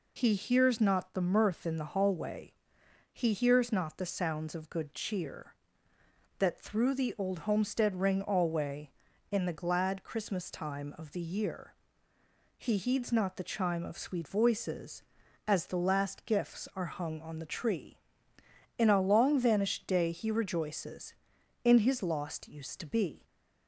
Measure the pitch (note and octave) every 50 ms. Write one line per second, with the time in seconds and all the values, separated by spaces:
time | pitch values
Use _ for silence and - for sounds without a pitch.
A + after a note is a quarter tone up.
0 | _ _ _ - B3+ A3+ G#3 F#3 - - B3 B3+ B3+ C4 A#3 - A3 G3+ G3 F#3
1 | F3+ _ _ F#3+ F3 F3 F#3+ G#3+ A3 G3 E3+ - - E3+ E3 D#3+ D#3 D3 - G3
2 | G3 G3+ F#3+ D#3 C#3 - F2+ E2 D#2+ - _ _ _ _ _ _ _ _ _ _
3 | _ _ _ - - A3+ G#3 - B3 A#3+ B3 B3+ A#3+ - A3+ F#3+ E3+ D#3 - -
4 | F#3 - - - F#3 D#3+ D#3 D#3 D#3 D#3 - E3 D#3 _ - E3+ D#3 C#3+ _ -
5 | - - A3 F#3+ E3 C#3+ - - - - _ _ _ _ _ _ _ _ _ _
6 | _ _ _ _ _ _ _ _ G3 F3+ - - - - - G#3+ A#3+ C4 C#4 B3
7 | C4 A#3+ - - G3 F#3 F#3 E3 - G#3+ G#3 G#3+ G#3+ - - - G#3+ G#3 F#3 F3+
8 | F#3+ G3 F#3+ G3 F#3+ - G3+ F3+ F3 E3 D#3+ D#3 D3 C#3+ C#3 D3 D3 - _ _
9 | _ _ _ _ _ _ G3+ G3 F3+ F3+ E3 - F3+ F3 F3 F3 F#3 F#3+ F#3+ F#3+
10 | _ - - A3+ G#3 - G3+ F3+ - - - - E3 D3+ C#3+ C#3+ C#3+ D3 - -
11 | D#3+ D3 - F3+ E3+ E3 F3+ G#3 A3 F3 - - - - _ _ _ _ _ _
12 | _ _ _ _ _ _ _ _ _ _ _ _ - - G#3+ G3 - B3 B3+ C4+
13 | B3 - A#3+ A3+ G3+ F#3 - - F3 - - - G3 F3 F3 E3+ E3+ E3 E3 -
14 | - - - E3+ D#3+ - - G#3 A3+ A#3+ A3+ - - E3 - - - - - -
15 | _ _ _ _ _ _ _ _ _ - G#3 F3+ - - - F3+ F3 F#3 F#3+ G3
16 | G3 F#3+ - - _ - A3 G3 - - - - - - _ F#3+ F3+ D#3 - -
17 | F3+ D#3+ D#3+ D#3 D#3+ D#3+ D#3+ D#3+ D#3+ D#3+ - - - A#3 F#3+ D3 A2 - - _
18 | _ _ _ _ _ _ _ - _ - - - - _ _ - A#3 A3 G#3 G3
19 | F#3+ F#3+ G3+ A3 B3 C#4+ D4+ C4+ A#3 A#3+ A3 G3+ G3 F#3+ - - _ - F#3+ F3+
20 | E3+ E3 E3 - - A3 G#3+ A3+ G#3+ F3+ - E3+ D#3 D3 - - - D3+ C#3+ C#3+
21 | - - - _ _ _ _ _ _ _ _ _ _ A#3+ A#3+ A#3+ G#3 B3 C4+ -
22 | G3+ E3+ E3 D3 D3 D3+ - - - - D3 D3 C3 - - - E3+ C#3+ - A3+
23 | G#3 D#3 - - _ _ _ _ _ _ _ _ _